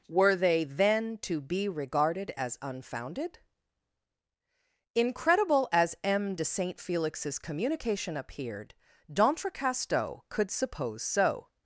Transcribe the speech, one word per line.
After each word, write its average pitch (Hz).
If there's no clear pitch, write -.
Were 190
they 170
then 214
to 160
be 185
regarded 156
as 127
unfounded? 135
Incredible 285
as 170
M. 196
de 160
Saint 185
Felix's 156
communication 202
appeared, 113
D'Entrecasteaux 233
could 202
suppose 123
so. -